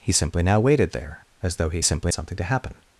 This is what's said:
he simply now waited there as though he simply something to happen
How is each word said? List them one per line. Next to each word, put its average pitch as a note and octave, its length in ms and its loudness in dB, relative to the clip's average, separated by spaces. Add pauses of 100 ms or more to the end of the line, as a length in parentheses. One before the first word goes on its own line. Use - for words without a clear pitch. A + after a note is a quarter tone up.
he - 100 -2
simply F2 320 0
now G2 160 4
waited C3+ 320 4
there C#2+ 340 -10 (160)
as F2+ 140 -2
though D#2+ 140 -2
he E2+ 120 -4
simply E2+ 320 0
something - 240 -8
to - 80 -4
happen A#2+ 300 -4 (240)